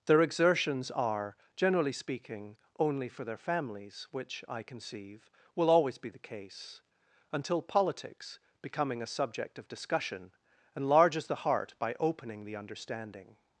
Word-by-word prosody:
Their 155 0 +9
exertions 155 -4 +3
are, 105 -3 -2 0.2
generally 180 -6 +3
speaking, 110 -5 -8 0.2
only 140 -5 +1
for 130 - -10
their 115 -3 -7
families, 110 - -5
which, 130 -1 -7
I 115 -2 -7
conceive, 105 -4 -13 0.3
will 170 -3 +3
always 165 -7 +6
be 120 - -9
the - - -20
case, 100 -4 -13 0.5
until 155 +3 -1
politics, 195 +2 -1 0.2
becoming 135 -6 -2
a - - -7
subject 120 - -4
of - - -15
discussion, - - -4 0.4
enlarges 155 +3 +6
the - - -3
heart - - +1
by - - -2
opening 120 -10 -2
the 105 +1 -9
understanding. 105 -1 -10
130 Hz, 135 wpm, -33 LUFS, 105-160 Hz, 0.5 s, Their